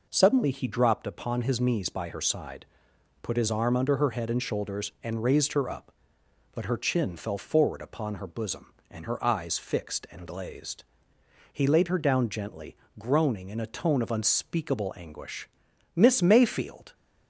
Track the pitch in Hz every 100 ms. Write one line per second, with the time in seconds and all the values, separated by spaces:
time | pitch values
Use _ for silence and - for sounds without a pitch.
0 | _ - 196 262 151 - 117 117 120 110
1 | 107 - 120 120 120 120 123 113 90 -
2 | 87 82 - 95 73 67 - _ _ _
3 | _ _ - 117 107 110 120 123 131 131
4 | 143 123 113 120 - 104 101 101 - _
5 | 117 113 117 147 139 147 127 78 - _
6 | _ _ _ _ _ - 95 117 - 175
7 | 120 85 117 101 - 160 127 76 76 -
8 | 107 95 92 117 107 - - _ _ -
9 | 80 120 120 104 85 - - 135 - -
10 | - - 85 90 90 71 - - - _
11 | _ _ _ _ - - 135 160 180 180
12 | 143 131 117 107 104 80 76 - _ -
13 | 113 147 156 101 92 110 110 - 170 139
14 | 113 113 - - - 165 - 135 98 -
15 | 85 76 71 - - _ _ _ _ -
16 | 233 - 180 226 240 - 76 - - _
17 | _ _